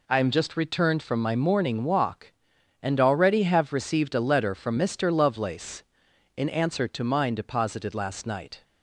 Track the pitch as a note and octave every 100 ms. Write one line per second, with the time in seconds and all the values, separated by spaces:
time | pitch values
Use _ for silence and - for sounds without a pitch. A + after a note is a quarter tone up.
0 | _ C3 C3 C#3+ D#3 - D#3 - E3 D#3+
1 | - A#2 A2+ A#2 D3+ G3+ D#3 A2 C3 F#3+
2 | G#2+ - - _ _ _ _ _ C3 C3+
3 | C3 D3 F#3 G#3+ F3+ F3 D3 C#3 - D#3+
4 | D3 B2 B2 C#3+ G#2+ F#2+ B2 A#2 G3+ -
5 | F#3 D#3+ D3 A2 G2+ D#2+ - - _ _
6 | _ _ _ - C#3+ D#3 E3 - A#2 -
7 | A#2+ C#3+ C3+ G#2+ - B2 A2 - G#2 G#2+
8 | G2 - A2+ G2 C#2+ - _ _